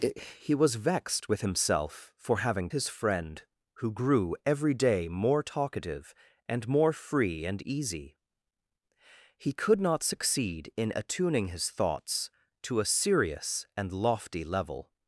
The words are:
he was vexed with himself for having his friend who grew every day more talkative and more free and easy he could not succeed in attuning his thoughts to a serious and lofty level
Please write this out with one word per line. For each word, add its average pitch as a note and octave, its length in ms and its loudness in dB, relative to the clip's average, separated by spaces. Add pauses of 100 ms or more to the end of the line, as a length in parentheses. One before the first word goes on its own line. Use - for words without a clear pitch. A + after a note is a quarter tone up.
(380)
he - 160 2
was C#3 200 6
vexed C#3+ 540 -2
with G#2 120 2
himself F2 760 0
for A2+ 220 0
having G2 300 -2
his C#3+ 180 -4
friend E2+ 560 -2 (340)
who A2+ 140 -2
grew A2 440 2 (100)
every D3 280 2
day A2 340 2
more A2 360 2
talkative F#2 720 -6 (340)
and A2+ 200 -2
more D#3 240 6
free F2+ 540 0
and F#2+ 200 -4
easy F#2+ 520 -6 (1200)
he - 140 -4
could G#3 280 2
not E3+ 240 2
succeed - 720 -2
in A2 200 0
attuning C3+ 520 0
his E2+ 220 -6
thoughts - 600 -2 (320)
to A#2 180 0
a G#2 60 0
serious - 800 0 (100)
and G2 160 -2
lofty G2 520 -2
level D#2+ 480 -4 (160)